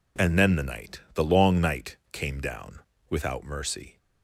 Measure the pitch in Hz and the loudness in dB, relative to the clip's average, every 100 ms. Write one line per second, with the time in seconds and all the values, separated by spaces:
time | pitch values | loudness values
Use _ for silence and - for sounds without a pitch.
0 | _ - 92 85 98 82 67 57 - - | _ 0 2 4 4 4 -2 -8 -14 -20
1 | _ - 78 92 95 90 82 67 - - | _ -4 4 6 6 4 0 -2 -10 -20
2 | _ - 73 67 67 55 50 - _ _ | _ -8 -8 -6 -8 -10 -14 -20 _ _
3 | _ 78 71 64 71 71 69 - 60 _ | _ -4 -4 -6 -8 -8 -8 -8 -14 _
4 | _ _ | _ _